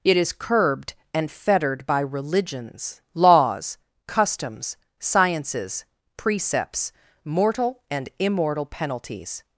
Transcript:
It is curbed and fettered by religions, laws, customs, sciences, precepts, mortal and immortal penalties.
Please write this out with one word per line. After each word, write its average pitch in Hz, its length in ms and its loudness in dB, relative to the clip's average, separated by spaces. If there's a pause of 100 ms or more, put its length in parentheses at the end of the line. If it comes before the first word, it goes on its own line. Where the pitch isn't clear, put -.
It 185 140 6
is 175 160 0
curbed 156 600 0 (180)
and 156 160 -2
fettered 143 580 0
by 143 160 0
religions, 143 1000 -4 (140)
laws, 156 640 6 (300)
customs, 123 720 -4 (220)
sciences, 156 880 0 (300)
precepts, - 800 -4 (320)
mortal 214 640 0
and 139 180 -4 (100)
immortal 160 460 0
penalties. 123 760 -8 (140)